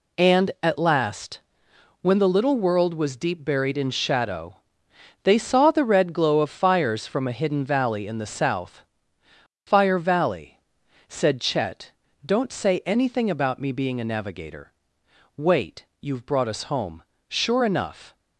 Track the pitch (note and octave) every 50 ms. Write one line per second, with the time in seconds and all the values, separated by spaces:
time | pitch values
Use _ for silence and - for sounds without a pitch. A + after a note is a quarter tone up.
0 | _ _ _ - F3 F#3 F3+ F#3 G3 F#3 - _ - E3 D#3 C#3+ E3 E3+ D3+ C3+
1 | A#2 G#2 G#2 - - - - - _ _ _ _ _ _ _ _ _ _ _ _
2 | - F3 F#3+ G3+ G3+ F#3 F3+ G3 A3 C#4 C#4+ A#3+ F#3+ F3 F3 F3+ F3 F3+ E3+ D#3
3 | D#3+ C#3+ C3 A#2 - E3+ F3 E3+ C#3 D#3+ C#3+ C3+ C3+ C3+ C3+ C#3+ C#3 C3 B2 -
4 | - - D3 B2 A#2 G#2 F#2 E2 E2 F2 - _ _ _ _ _ _ _ _ -
5 | - - _ _ _ F#3+ G3+ A#3 - - - B3+ C#4 D#4+ D#4 D#4+ C#4+ A3 G#3 F#3+
6 | F#3+ F3 D#3 F3 E3 D3+ D3+ D3+ D3+ C#3+ - - - F#3 F#3 F3+ D#3 A#2 A2 A2
7 | - - - C#3+ C3 B2 A#2 - D#3+ D3 D3 C#3+ C#3 C3 C#3+ C3+ B2+ A#2+ A2 G#2
8 | G#2 G2+ A2+ A2+ G#2+ - - - D#3+ C3+ A2 F#2 F2+ - - - _ _ _ _
9 | _ _ _ _ _ _ _ _ _ _ _ _ _ - - G3+ G3+ F#3+ F#3 F3+
10 | D#3+ F#3 F3+ F3 D#3+ B2 F#2+ E2 D2 - _ _ _ _ _ _ _ _ _ _
11 | _ _ - - - D3+ C#3 B2 - - - E3 A2+ F#2+ - _ - - _ _
12 | _ _ _ _ - C#3 F#3+ A3+ C4 - - - - G3+ F#3 - - - G3+ A#3+
13 | C4 B3 - B3+ A#3 G#3 F3 C3+ C#3+ C3 B2+ - C#3+ C#3 B2+ C3+ C3+ C3 B2+ B2
14 | A#2 A2+ A2+ A2 G2+ G2+ E2+ E2+ E2 D#2 D2+ D2 C#2+ _ _ _ _ _ _ _
15 | _ _ _ _ _ _ _ - D3 F3 F3+ C#3 G2+ - _ - _ _ _ _
16 | - C#3 C3+ B2 - - C#3+ C3 B2+ A2 G#2 - - - D3 C3 G#2+ F2 D#2+ D#2+
17 | _ _ _ _ _ _ - - - - A#3 B3+ B3 G#3+ F#3 C3+ F#2 D2+ - -
18 | - - _ _ _ _ _